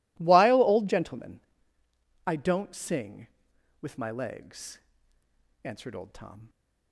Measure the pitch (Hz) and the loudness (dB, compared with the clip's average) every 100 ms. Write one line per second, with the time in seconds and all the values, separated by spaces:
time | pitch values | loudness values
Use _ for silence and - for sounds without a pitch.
0 | _ _ 170 180 220 262 202 214 202 196 | _ _ 6 8 8 6 4 4 2 -2
1 | 160 123 - 95 _ _ _ _ _ _ | -4 -10 -14 -20 _ _ _ _ _ _
2 | _ _ - 160 180 180 202 - - 156 | _ _ -8 -4 -2 -2 -4 -14 -6 -6
3 | 101 104 110 _ _ _ _ _ 151 - | -6 -16 -20 _ _ _ _ _ -14 -8
4 | 113 117 117 101 - - - - _ _ | -8 -6 -8 -10 -18 -18 -18 -20 _ _
5 | _ _ _ _ _ _ - 104 127 101 | _ _ _ _ _ _ -14 -12 -14 -14
6 | 95 - - 107 113 _ _ _ _ | -16 -18 -18 -20 -20 _ _ _ _